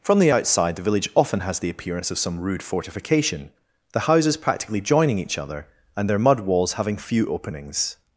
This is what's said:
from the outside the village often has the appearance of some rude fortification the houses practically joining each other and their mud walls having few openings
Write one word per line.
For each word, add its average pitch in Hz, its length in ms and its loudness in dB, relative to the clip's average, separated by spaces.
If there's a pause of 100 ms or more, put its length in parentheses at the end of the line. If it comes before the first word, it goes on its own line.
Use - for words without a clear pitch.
from 202 160 4
the 175 140 6
outside 85 480 2
the - 40 -8
village 101 320 0
often 135 280 2
has 92 180 -4
the 87 100 -2
appearance 87 440 -6
of - 80 -6
some 87 200 -4
rude 90 220 -4
fortification 90 880 -2 (440)
the 110 120 -2
houses 156 300 4
practically - 440 -2
joining 143 380 2
each - 220 -6
other 73 260 -8 (300)
and 104 120 -2
their 101 120 2
mud 127 220 4
walls 90 320 0
having 104 240 -4
few 113 280 0
openings - 720 -6 (200)